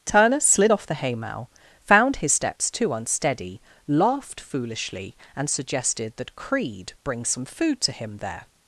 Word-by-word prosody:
Turner 225 +6 +5
slid 215 -7 +7
off 205 -1 +1
the 165 - -4
haymow, 120 -4 -7 0.4
found 245 +7 +7
his 150 -4 +1
steps - - +2
too - - -2
unsteady, 110 -3 -3 0.3
laughed 235 - 0
foolishly, 115 -7 -7 0.2
and 135 +1 -4
suggested 125 -6 -2
that 125 - -12
Creed 120 - -5
bring 120 0 -6
some 125 +2 -1
food 300 - -3
to 135 - +3
him 110 -4 -12
there. - - -10
135 Hz, 150 wpm, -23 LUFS, -, 0.4 s, slid